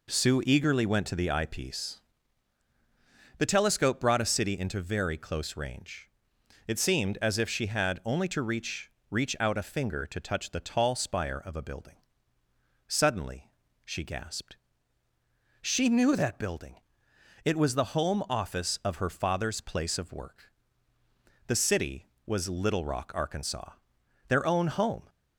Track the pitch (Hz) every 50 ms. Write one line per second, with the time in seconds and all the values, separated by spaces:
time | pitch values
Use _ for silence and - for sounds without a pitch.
0 | _ - - - - 127 131 131 - 123 135 147 147 151 139 127 117 98 107 104
1 | 95 - 98 85 87 85 73 78 80 - - - 64 64 - - - - - -
2 | _ _ _ _ _ _ _ _ _ _ _ _ _ _ _ _ _ _ _ _
3 | _ _ _ _ - - - - 156 - 196 196 208 214 - - - 135 127 -
4 | - 120 120 117 113 - - - 110 98 101 - 92 92 - 101 87 85 110 107
5 | 95 85 80 76 - - 87 78 76 - - 76 73 65 62 - - - - -
6 | - _ _ _ _ _ _ _ _ _ - - _ - 113 - - - 190 156
7 | 101 95 101 - 113 110 101 107 113 - - - 120 101 110 110 95 92 92 90
8 | _ 113 127 170 190 180 - 151 127 110 117 117 117 - - - - _ _ _
9 | _ _ 98 113 139 - - - 113 107 104 104 101 - - 151 139 110 78 71
10 | 67 - - 90 - - 101 - - - - - - - - 117 117 123 127 -
11 | - - - 92 80 69 67 69 - 92 78 80 69 69 69 69 - - - _
12 | _ _ _ _ _ _ _ _ _ _ _ _ _ _ _ _ _ _ - -
13 | 151 151 123 95 71 64 64 65 - _ _ _ _ _ _ _ _ - - 85
14 | 80 - - 64 - - - - - _ - _ _ _ _ _ _ _ _ _
15 | _ _ _ _ _ _ _ _ _ _ _ _ - - - - 262 247 233 240
16 | 247 269 285 196 170 117 - _ 110 95 85 76 78 67 58 - _ _ _ _
17 | _ _ _ _ _ - - - - 151 160 156 151 139 123 139 127 - - 156
18 | 156 180 196 208 - - 127 113 95 - - 90 87 - - - - 101 90 -
19 | 92 87 - - - 92 95 95 110 110 104 - - - - 85 80 85 - -
20 | 90 - - 73 - - _ - - _ _ _ _ _ _ _ _ _ _ _
21 | _ _ _ _ _ _ _ _ _ - 120 - - - 202 190 95 69 67 73
22 | - _ _ _ _ - 107 98 87 95 90 90 95 107 104 92 78 73 67 62
23 | - - - 92 76 - - 78 71 - - - - - - _ _ _ _ _
24 | _ _ _ _ _ - 131 - - 160 175 175 175 160 - 190 196 226 113 117
25 | - - _ _ _ _ _